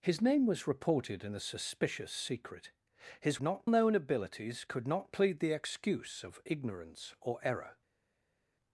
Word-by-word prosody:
His 180 -2 +2
name 260 +1 +6
was 195 - +1
reported 135 - 0
in 105 0 -6
a - - -6
suspicious 90 - -3
secret. - - -6 0.5
His 145 -5 +1
not 175 - -1
known 225 -1 +7
abilities 120 - -1
could 130 -2 -5
not 165 +7 -1
plead 195 -2 +3
the 165 -2 +2
excuse 155 - -3
of - - -13
ignorance 100 - -6
or - - -4
error. - - -2
155 Hz, 145 wpm, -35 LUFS, 120-195 Hz, 0.5 s, known